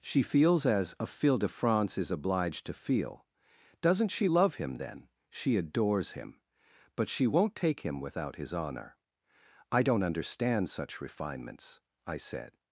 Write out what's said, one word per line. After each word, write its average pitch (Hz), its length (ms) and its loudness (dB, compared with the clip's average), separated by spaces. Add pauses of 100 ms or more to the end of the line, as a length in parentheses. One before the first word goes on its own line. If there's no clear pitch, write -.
She - 220 2
feels 156 420 4
as 101 340 2
a 113 60 -2
fille 135 320 2
de 101 100 2
France 107 500 2
is 92 140 -2
obliged 90 540 -2
to - 80 -8
feel!"" 82 520 -4 (560)
Doesn't 185 280 2
she - 180 -2
love 175 300 4
him 65 220 -6
then?"" 62 320 -10 (220)
She 123 280 0
adores 101 540 0
him. 55 280 -14 (560)
But 110 140 -2
she 127 180 0
won't 180 280 2
take 160 260 -2
him 71 180 -4
without 69 360 -8
his 76 180 -8
honor."" 67 420 -6 (760)
I 123 100 2
don't 113 220 2
understand 90 680 -2
such - 320 -8
refinements!" 67 800 -10 (260)
I 82 120 -6
said. - 340 -10 (200)